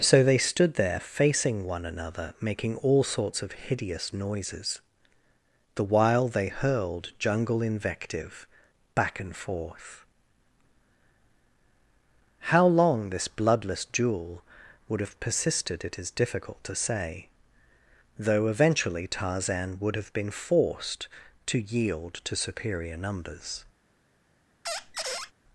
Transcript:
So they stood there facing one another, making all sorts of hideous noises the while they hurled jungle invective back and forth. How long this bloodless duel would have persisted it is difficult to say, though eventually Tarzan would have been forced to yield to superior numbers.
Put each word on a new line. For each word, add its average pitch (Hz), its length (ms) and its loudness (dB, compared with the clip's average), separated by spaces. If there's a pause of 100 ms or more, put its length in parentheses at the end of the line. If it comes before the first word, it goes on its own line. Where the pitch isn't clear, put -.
So 135 220 8
they 131 160 6
stood 175 340 2
there 90 260 0
facing 143 640 0
one 87 220 -4
another, 82 560 -8
making 113 360 -2
all 135 260 4
sorts - 400 -2
of 98 80 -10
hideous 101 600 -6
noises 98 680 -4 (960)
the 110 100 0
while 113 420 6
they 104 220 0
hurled 95 680 -2
jungle 113 440 2
invective 104 840 -4 (480)
back - 260 0
and 92 140 -8
forth. - 720 -10 (2500)
How 175 160 6
long 165 440 6
this 92 200 -4
bloodless 107 560 2
duel 90 580 -2 (460)
would 107 100 -2
have - 220 -6
persisted - 640 -2
it - 120 -8
is 87 140 -10
difficult - 540 -2
to - 100 -8
say, 92 540 -4 (920)
though 107 280 2
eventually 107 600 2
Tarzan 92 720 -2
would 104 160 -2
have 107 180 -8
been 104 180 -4
forced - 760 0 (380)
to - 140 0
yield 101 560 -2 (100)
to - 100 -6
superior 85 600 -6
numbers. 90 680 -8 (1900)